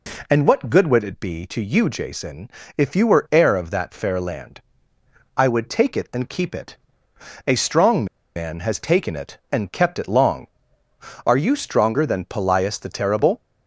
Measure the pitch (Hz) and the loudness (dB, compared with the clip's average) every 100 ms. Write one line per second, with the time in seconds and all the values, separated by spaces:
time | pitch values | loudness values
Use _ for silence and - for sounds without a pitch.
0 | - - - 147 147 277 120 151 170 120 | -16 -16 0 4 4 2 4 2 4 2
1 | 101 87 95 85 90 - 101 170 220 - | 2 -8 -8 -8 -6 -6 -2 0 0 -4
2 | 71 - 82 71 107 - - - 143 180 | -8 -8 -12 -12 -16 -18 -10 -2 -2 0
3 | 226 165 - 156 151 98 85 95 87 - | 4 2 4 4 4 2 -2 -6 -6 -6
4 | 104 92 90 76 58 - _ _ _ _ | -4 -2 -4 -8 -14 -20 _ _ _ _
5 | _ _ _ - 131 117 113 - 277 - | _ _ _ 0 2 0 -2 0 0 0
6 | - 123 123 - 180 82 - - _ _ | -6 -6 -6 -4 -6 -6 -12 -20 _ _
7 | _ _ - - - 127 - 156 202 208 | _ _ -20 -6 0 0 2 4 4 2
8 | 101 _ _ 85 82 85 98 104 - 180 | -2 _ _ -8 -8 -6 -4 -4 0 0
9 | 139 76 71 - _ 127 101 - 170 - | 0 -8 -10 -16 _ -4 -4 0 0 0
10 | 92 113 127 67 - _ _ _ _ _ | 0 2 2 0 -14 _ _ _ _ _
11 | - - - 127 175 285 - 123 110 117 | -20 -4 0 2 0 -4 0 2 2 0
12 | 147 95 95 - 95 92 95 - 95 - | -2 -2 -4 -4 0 2 0 -4 -10 -4
13 | 101 107 147 233 _ _ | -2 2 2 0 _ _